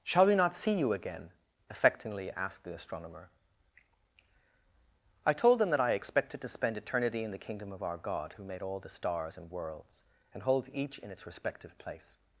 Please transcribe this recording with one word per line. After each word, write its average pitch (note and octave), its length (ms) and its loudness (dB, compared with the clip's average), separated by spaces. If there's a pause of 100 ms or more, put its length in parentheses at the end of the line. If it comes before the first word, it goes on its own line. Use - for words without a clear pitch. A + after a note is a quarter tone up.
"Shall F#3 220 8
we G3+ 100 6
not F#3 200 4
see - 180 0
you D3 200 2
again?" E2+ 380 -6 (380)
affectingly G2+ 680 2
asked F#2+ 280 -6
the F2 100 -8
astronomer. E2 560 -10 (2000)
I D#3 80 6
told A#3+ 260 6
them G3+ 100 4
that D3 100 4
I B2 120 4
expected - 500 -2
to B2+ 60 -6
spend A2+ 300 -2
eternity A#2 460 -2
in A2 80 -4
the G2 60 -8
kingdom G#2 340 -8
of G2 120 -8
our E2+ 140 -4
God E2+ 360 -6
who G#2 100 -14
made F#2 180 -8
all F#2+ 180 -4
the F#2 100 -12
stars E2+ 480 -4
and E2+ 140 -14
worlds, E2 520 -8 (300)
and A2 100 -10
holds C3 300 2
each C#3 260 -4
in G2+ 120 -12
its - 140 -14
respective - 520 -8
place. - 400 -12 (240)